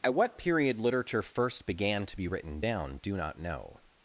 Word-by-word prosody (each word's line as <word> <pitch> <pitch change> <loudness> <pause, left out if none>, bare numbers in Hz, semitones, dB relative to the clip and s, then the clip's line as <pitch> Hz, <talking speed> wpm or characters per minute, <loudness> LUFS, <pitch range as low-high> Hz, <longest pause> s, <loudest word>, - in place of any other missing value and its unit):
At 125 - +4
what 235 -1 +3
period 145 -9 +3
literature 120 -1 +2
first 125 +3 -1
began 100 +1 +1
to - - -8
be 95 -2 -3
written 80 -4 -5
down 75 -11 -2
do 100 +5 -3
not 80 -4 -4
know. 80 -7 -8
105 Hz, 195 wpm, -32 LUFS, 85-125 Hz, -, At